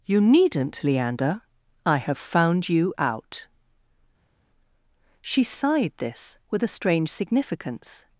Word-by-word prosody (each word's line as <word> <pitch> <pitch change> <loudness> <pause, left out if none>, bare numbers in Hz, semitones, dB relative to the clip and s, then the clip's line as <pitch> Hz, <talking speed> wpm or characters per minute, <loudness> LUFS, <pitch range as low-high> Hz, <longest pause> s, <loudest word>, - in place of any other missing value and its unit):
"You 205 +1 +3
needn't, 240 - +4
Leander; 135 - 0 0.4
I 155 -3 +4
have 140 +1 -4
found 170 +3 +1
you 170 +2 +2
out." 455 -1 -3 1.7
She 265 - +2
sighed 275 - 0
this 115 -1 -6
with 210 0 -2
a 235 - +1
strange 165 -6 +1
significance. 240 - -4
175 Hz, 110 wpm, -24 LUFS, 145-235 Hz, 1.7 s, needn't